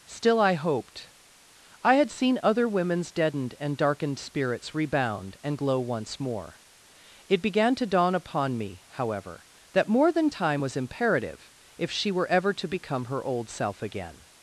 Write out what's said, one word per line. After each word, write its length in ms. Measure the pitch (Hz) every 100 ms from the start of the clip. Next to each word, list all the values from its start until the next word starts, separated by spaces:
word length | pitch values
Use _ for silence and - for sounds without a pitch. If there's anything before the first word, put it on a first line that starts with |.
| -
Still 320 | - 226 226
I 160 | 202
hoped. 560 | 170 165 131 - - - - - - - - - -
I 120 | 226
had 140 | 269 294
seen 300 | - 254 254
other 260 | 202 226 240
women's 440 | 196 175 175 165
deadened 420 | - 156 143 123 -
and 180 | 147 143
darkened 400 | 147 147 147 135
spirits 560 | - 151 127 117 -
rebound 640 | 151 156 143 123 104 95 -
and 160 | 143 147
glow 240 | 139 131
once 400 | 120 117 104 -
more. 400 | 135 110 78 - - - - - - - -
It 160 | 190
began 320 | 214 196 226
to 120 | 262 220
dawn 280 | 185 180
upon 420 | 185 - 156 139 120
me, 280 | 101 95 -
however, 540 | - 120 101 92 82 - - -
that 160 | 185 180
more 240 | 233 320
than 180 | 339 311
time 340 | - 170 143
was 160 | 139 139
imperative 760 | 127 - 233 160 98 - - - - -
if 120 | 165
she 200 | - 214
were 180 | 180 175
ever 240 | 185 196
to 160 | 196 165
become 360 | 180 - 135
her 200 | 120 131
old 240 | 139 123 113
self 340 | - 113 -
again. 420 | 107 101 85 71 - -